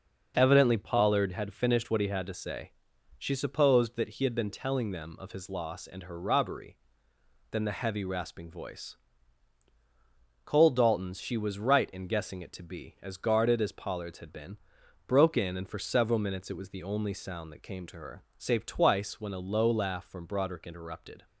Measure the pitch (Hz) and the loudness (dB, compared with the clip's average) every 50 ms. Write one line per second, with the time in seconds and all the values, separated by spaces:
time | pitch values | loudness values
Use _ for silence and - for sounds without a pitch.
0 | _ _ _ _ _ _ _ - 131 131 139 139 139 120 117 104 - - - - | _ _ _ _ _ _ _ 4 6 8 8 8 8 6 4 2 0 0 2 4
1 | 107 104 104 101 101 95 90 101 107 98 - - - 123 120 117 - - 113 107 | 4 6 4 4 2 0 -2 -4 -6 -6 -4 -2 2 2 2 2 2 0 0 0
2 | 104 98 101 95 90 92 87 - - 85 69 58 65 - _ _ _ _ _ _ | 2 0 0 -4 -4 -4 -8 -8 -6 -6 -6 -6 -8 -12 _ _ _ _ _ _
3 | _ - - - - - 139 131 - 135 - - 147 139 131 123 120 113 _ - | _ -20 -18 -10 -4 -4 -2 -2 -2 -4 2 4 6 6 8 6 4 2 _ -4
4 | 110 - - - 135 127 117 117 107 104 - - - 135 135 131 117 104 95 82 | -4 -4 -2 -2 -2 0 0 0 -2 -2 -4 -4 -4 -2 -2 0 0 -2 -4 -6
5 | 78 82 82 - 92 - - 98 90 - 95 90 95 80 87 - - - - 95 | -6 -10 -10 -12 -12 -10 -10 -12 -8 -6 -6 -6 -4 -6 -8 -10 -12 -12 -12 -12
6 | 87 87 87 85 87 104 127 143 127 95 82 60 50 - - _ _ _ _ _ | -10 -8 -8 -6 0 2 2 2 2 0 -4 -8 -10 -14 -20 _ _ _ _ _
7 | _ _ _ _ _ _ _ _ _ _ - 110 107 107 95 - - 113 101 107 | _ _ _ _ _ _ _ _ _ _ -4 -2 -2 -2 -4 -2 -4 -4 -2 -2
8 | 98 92 92 90 85 - - 87 85 85 82 87 71 55 53 - - - - _ | -4 -2 -4 -4 -6 -6 -10 -12 -14 -12 -10 -10 -10 -10 -12 -14 -14 -16 -16 _
9 | _ _ _ _ _ _ _ _ _ _ _ _ _ _ _ _ _ _ _ _ | _ _ _ _ _ _ _ _ _ _ _ _ _ _ _ _ _ _ _ _
10 | _ _ _ _ - _ _ _ _ - - 147 165 160 131 123 120 113 107 87 | _ _ _ _ -20 _ _ _ _ 2 6 6 6 8 8 6 4 4 4 2
11 | 95 90 90 - - - 123 110 104 107 95 101 104 123 139 135 110 - - 92 | -2 -6 -8 -8 -6 -4 -4 -2 -2 -2 -4 -2 2 2 4 4 2 0 -4 -10
12 | 92 90 110 107 92 - 95 92 85 - - - 87 82 92 80 65 - - _ | -4 -2 -2 -2 -2 -4 -10 -10 -10 -12 -14 -16 -12 -10 -10 -10 -10 -12 -18 _
13 | - 98 95 - - 113 110 110 113 120 120 113 110 98 - - - 101 92 90 | -12 -12 -10 -4 0 2 4 4 4 4 4 2 2 -2 -4 -8 -6 -4 -4 -4
14 | 85 87 85 - 85 78 - 76 73 82 107 - _ _ _ _ - - _ _ | -6 -8 -10 -12 -16 -14 -12 -12 -12 -12 -14 -14 _ _ _ _ -20 -20 _ _
15 | _ - 123 135 156 160 - 131 101 90 92 92 95 - - 98 - - - 123 | _ 2 6 6 6 6 4 0 0 0 -2 -4 -6 -6 -6 -8 -6 0 2 2
16 | 117 110 117 107 104 101 95 92 - - 98 82 - - - 95 80 95 104 107 | 2 4 2 0 0 -2 -4 -6 -6 -8 -8 -8 -8 -10 -10 -8 -6 -4 -2 -2
17 | 107 104 95 - - 98 90 85 82 80 76 - - - 95 92 90 - - 85 | -2 -2 -4 -6 -8 -8 -8 -8 -8 -12 -14 -16 -10 -10 -8 -8 -8 -10 -12 -12
18 | 78 67 64 - - _ _ _ - - 123 113 - - - - 170 143 104 98 | -12 -12 -12 -14 -18 _ _ _ -2 0 0 0 0 -6 0 2 4 4 4 2
19 | 101 - - - 110 104 98 92 90 95 104 110 113 117 117 107 98 95 92 90 | -2 -6 -10 -8 -6 -6 -6 -6 -4 -2 0 2 4 4 2 2 0 -2 -4 -8
20 | - _ - 90 85 82 101 98 95 90 90 82 - 87 82 85 82 82 82 - | -10 _ -12 -12 -10 -4 -2 -2 -2 -2 -4 -8 -10 -12 -12 -10 -10 -10 -12 -12
21 | _ - 82 - - _ _ _ | _ -16 -18 -18 -20 _ _ _